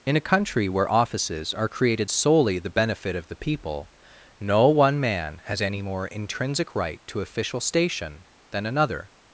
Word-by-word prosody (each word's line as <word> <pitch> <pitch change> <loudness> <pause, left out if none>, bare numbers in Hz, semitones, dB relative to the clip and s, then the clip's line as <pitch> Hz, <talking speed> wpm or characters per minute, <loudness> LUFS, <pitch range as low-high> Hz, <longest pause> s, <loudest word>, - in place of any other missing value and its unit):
In 135 +2 +2
a 155 - +4
country 190 - +2
where 95 +1 0
offices 110 -8 +1
are 110 +3 -2
created 115 -5 +1
solely 150 - +4
the 100 +2 -7
benefit 105 -2 -1
of 85 -2 -7
the - - -11
people 80 - -6 0.5
no 105 +5 +5
one 145 -1 +5
man 90 - -2
has 105 +1 -3
any 100 0 -1
more 95 -1 -5
intrinsic 130 - -4
right - - -4
to - - -6
official 125 - -4
station 120 - -1 0.3
than 100 +1 -4
another. 150 +7 -1
110 Hz, 165 wpm, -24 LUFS, 95-140 Hz, 0.5 s, no